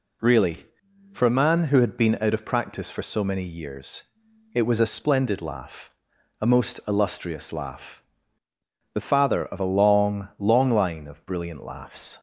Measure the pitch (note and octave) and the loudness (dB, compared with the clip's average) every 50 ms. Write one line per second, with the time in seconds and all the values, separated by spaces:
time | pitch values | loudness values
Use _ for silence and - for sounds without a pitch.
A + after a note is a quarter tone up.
0 | _ _ _ _ A2 A#2+ B2 A2+ G2 E2+ E2 - - _ _ _ _ _ _ _ | _ _ _ _ 4 6 6 6 4 2 -2 -6 -14 _ _ _ _ _ _ _
1 | _ - - - B2 A#2 A#2+ C3 C#3+ D#3 E3 E3+ E3+ C#3 C#3+ C3 A#2+ A#2 A#2+ - | _ -20 -2 2 2 2 4 4 2 2 2 2 2 2 4 4 4 2 2 2
2 | A#2 A2 A2 - G#2+ A2 G#2+ G#2+ - - - - - - - - F#2 - - - | 2 2 2 2 0 0 0 -2 -4 -2 -2 -2 -2 -4 -8 -6 -6 -6 -4 -4
3 | F#2+ - - A2 G2+ G2 G2 F#2+ F#2 F2+ E2 E2 D#2 C#2+ C2+ C2+ C2 - - - | -4 -2 0 0 0 0 -2 -4 -4 -6 -8 -10 -10 -8 -10 -8 -6 -6 -6 -6
4 | - _ _ _ _ _ _ _ _ _ _ B2 A2+ A#2 A#2 G#2 A2+ - - - | -8 _ _ _ _ _ _ _ _ _ _ 0 2 2 4 2 4 2 2 0
5 | - D3+ C#3+ C3 C3+ A2+ G2+ F2 F2 D2+ C#2 C2+ C2 C#2+ - - - - _ _ | 0 0 0 0 0 -2 -2 -4 -4 -8 -8 -10 -12 -14 -16 -18 -20 -20 _ _
6 | _ _ _ _ _ _ _ _ A2 A#2 B2 B2 A#2 - - - _ - G#2 G2+ | _ _ _ _ _ _ _ _ 2 2 4 4 2 0 -4 -6 _ -2 0 0
7 | G#2 F#2+ - - - F2+ D#2+ D2+ - - E2 D#2 C#2+ C2+ C2+ - - - - - | 2 0 0 -4 -4 -8 -6 -4 -4 -4 -4 -6 -8 -8 -10 -14 -16 -18 -18 -20
8 | _ _ _ _ _ _ _ _ _ _ _ _ _ _ _ _ _ _ _ G#2 | _ _ _ _ _ _ _ _ _ _ _ _ _ _ _ _ _ _ _ -6
9 | - - C#3+ C#3 C#3+ B2+ G#2+ F2 D#2 - - F2+ F#2+ F#2 F#2+ G2 G2+ G#2 G#2 G#2 | -2 0 2 2 2 2 0 -2 -2 -6 -6 -4 -2 0 2 4 4 6 4 4
10 | G2+ G#2 G#2 G2+ G2 - _ _ G2+ G#2 A#2 B2 C3+ C3 A#2+ G#2+ F#2+ F2+ E2 D#2+ | 2 0 -2 -6 -8 -12 _ _ 0 2 2 4 4 2 2 0 0 -2 -4 -8
11 | D2 D2 D2 - _ - F#2 F2 E2+ E2+ E2 C2 G#1+ C2 C2+ C#2 - - - - | -12 -14 -16 -16 _ -6 -6 -6 -6 -6 -10 -12 -12 -14 -12 -14 -14 -8 -4 -2
12 | - - - - | -2 -2 -2 -4